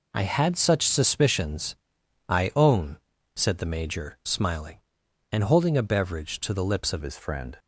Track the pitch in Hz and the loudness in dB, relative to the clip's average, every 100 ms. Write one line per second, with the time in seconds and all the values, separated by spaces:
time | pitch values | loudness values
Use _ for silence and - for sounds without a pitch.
0 | _ 104 101 - 160 175 - 160 - - | _ -4 -2 2 2 2 2 4 2 2
1 | 131 - 143 - 76 76 - - _ _ | 0 2 2 2 -2 -6 -8 -12 _ _
2 | _ _ - 90 92 143 151 113 73 76 | _ _ -2 0 2 4 4 4 -2 -10
3 | _ _ _ - - 90 82 82 82 90 | _ _ _ -2 -2 0 -4 -4 -4 -6
4 | 73 - - - 95 82 - - _ _ | -8 -12 -8 -2 -2 -2 -8 -18 _ _
5 | _ _ _ 110 101 165 170 147 107 101 | _ _ _ -2 4 4 4 0 2 0
6 | 92 82 80 - - 98 92 101 - 87 | 0 -6 -8 -8 -4 -2 0 -2 -2 -6
7 | 73 - - 71 64 - | -8 -10 -8 -8 -8 -14